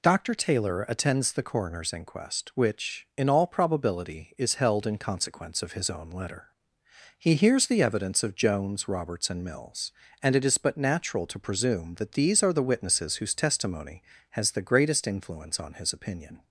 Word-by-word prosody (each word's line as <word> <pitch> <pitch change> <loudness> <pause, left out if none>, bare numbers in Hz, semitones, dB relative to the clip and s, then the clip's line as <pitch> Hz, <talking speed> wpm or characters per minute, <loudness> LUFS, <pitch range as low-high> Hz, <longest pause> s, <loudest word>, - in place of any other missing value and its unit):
Doctor 190 +7 +4
Taylor 110 - 0
attends 130 +1 +2
the - - -3
coroner's 85 -8 -4
inquest, - - -7
which, 110 -5 -1
in 135 0 +2
all 155 +5 +6
probability, 100 - -2
is 125 -4 +1
held 110 -4 +1
in 105 -1 -2
consequence 100 -4 -4
of - - -9
his - - -1
own 80 - -12
letter. 90 0 -11 0.7
He 165 -1 +4
hears 245 - +6
the 230 -7 +4
evidence 100 -2 +1
of 105 -4 -5
Jones, 100 -2 0
Roberts, 85 -2 -3
and 90 0 -7
Mills, 90 -3 -8 0.3
and 135 -1 +4
it 135 - +4
is 135 -2 +6
but 140 -3 -1
natural 145 - -1
to 100 0 -11
presume 100 -5 -1
that 105 0 -6
these 170 +9 +5
are 195 -3 +3
the 140 -5 0
witnesses 90 -9 +2
whose 110 - -1
testimony 95 - -2 0.3
has 110 -1 +1
the 100 -3 -5
greatest 145 +3 +4
influence 95 -7 -5
on - - -12
his - - -1
opinion. 85 -7 -12
110 Hz, 175 wpm, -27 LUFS, 90-140 Hz, 0.7 s, all